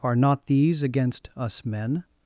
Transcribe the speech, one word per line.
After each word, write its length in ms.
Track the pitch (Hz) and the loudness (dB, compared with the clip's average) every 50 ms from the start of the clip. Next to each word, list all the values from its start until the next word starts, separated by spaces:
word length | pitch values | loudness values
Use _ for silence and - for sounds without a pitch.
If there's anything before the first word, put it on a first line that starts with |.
| - | -2
Are 120 | 127 120 | 0 2
not 320 | 120 135 139 139 - _ | 4 4 4 2 0 _
these 340 | - 139 135 143 165 170 151 | 0 2 4 4 2 2 0
against 480 | 143 131 123 135 127 123 123 - - - _ | -2 -2 0 0 0 0 -2 -6 -14 -16 _
us 260 | - 127 110 - - - | -8 -8 -8 -8 -8 -6
men? 420 | 120 107 104 107 117 147 175 175 _ _ _ _ | -6 -4 -4 -4 -4 -4 -4 -6 _ _ _ _